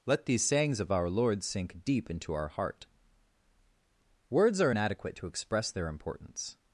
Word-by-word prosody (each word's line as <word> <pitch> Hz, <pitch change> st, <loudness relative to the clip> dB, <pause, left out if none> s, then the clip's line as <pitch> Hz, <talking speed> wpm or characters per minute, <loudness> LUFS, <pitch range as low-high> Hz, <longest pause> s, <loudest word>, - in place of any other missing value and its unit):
Let 140 Hz, +3 st, +2 dB
these 120 Hz, -5 st, +3 dB
sayings 145 Hz, 0 st, +4 dB
of 100 Hz, -, -3 dB
our 90 Hz, -3 st, +2 dB
Lord 105 Hz, 0 st, +2 dB
sink 90 Hz, -3 st, -5 dB
deep 130 Hz, -8 st, 0 dB
into 85 Hz, 0 st, -6 dB
our 75 Hz, 0 st, -2 dB
heart. 75 Hz, -, -5 dB, 1.4 s
Words 205 Hz, -1 st, +5 dB
are 135 Hz, -, +6 dB
inadequate 105 Hz, -4 st, -1 dB
to -, -, -9 dB
express 110 Hz, 0 st, -2 dB
their 90 Hz, -4 st, -4 dB
importance. 80 Hz, -1 st, -8 dB
105 Hz, 160 wpm, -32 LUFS, 90-125 Hz, 1.4 s, are